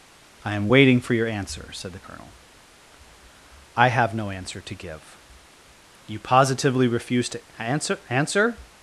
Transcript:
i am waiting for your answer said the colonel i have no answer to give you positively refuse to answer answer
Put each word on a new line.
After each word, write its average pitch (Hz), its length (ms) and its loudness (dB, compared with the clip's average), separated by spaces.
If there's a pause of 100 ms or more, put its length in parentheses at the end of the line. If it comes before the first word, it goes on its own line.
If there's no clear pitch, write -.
(420)
i 104 120 -4
am 104 140 -2
waiting 127 340 6
for 123 140 -4
your 113 120 0
answer 104 460 -8
said 92 200 -12
the 95 60 -16
colonel - 340 -18 (1400)
i 120 140 6
have 113 260 0
no 107 160 -6
answer 92 300 -12
to - 140 -12
give 80 440 -16 (880)
you 107 120 -10
positively 127 680 2
refuse 120 440 -2
to - 100 -12 (180)
answer 143 400 -4 (100)
answer 202 500 0 (240)